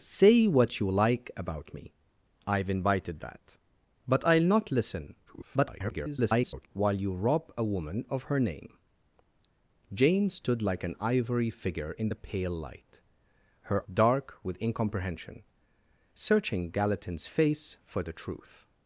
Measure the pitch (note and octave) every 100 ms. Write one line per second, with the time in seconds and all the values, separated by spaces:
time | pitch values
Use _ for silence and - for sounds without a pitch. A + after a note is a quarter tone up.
0 | - - G3 A#3+ A3 C#3 A#2 - G2 G2
1 | A2 A#2+ - - F2 D#2 - - - _
2 | _ _ _ _ - G2+ F#2+ F#2+ F#2 G2
3 | - D2+ A#1+ - - - _ _ _ _
4 | - B2+ - E3 E3+ G#3+ - B2 - E2+
5 | D2 - _ - - C3 C3+ - F#2+ -
6 | D3+ C#3+ A#2 A#2+ B2+ - _ F#2+ G2+ G2+
7 | G2 F#2 A2 D#3 - - A2 G2 D#2 G2+
8 | - C3 - C#3 A2+ C#2+ - _ _ _
9 | _ _ _ _ _ _ _ _ _ G2+
10 | C#3 F#3+ G3+ - - A#2+ G#2 F#2 F2+ -
11 | A2 B2+ A#2 A#2+ A#2 - F#2+ E2+ D2+ -
12 | A2 G#2 - G2 F2+ E2+ C#2+ - _ -
13 | _ _ _ _ _ _ - G2+ - F#2+
14 | A2+ C3+ - - F#2 F2 A2+ A2+ A2 G2+
15 | F#2 D#2+ - - _ _ _ _ _ _
16 | _ - - G#3+ - F#2+ E2+ G2+ G#2 G2+
17 | - E2+ - - D3+ D3+ - - _ G2+
18 | D#2+ - - - - - _ _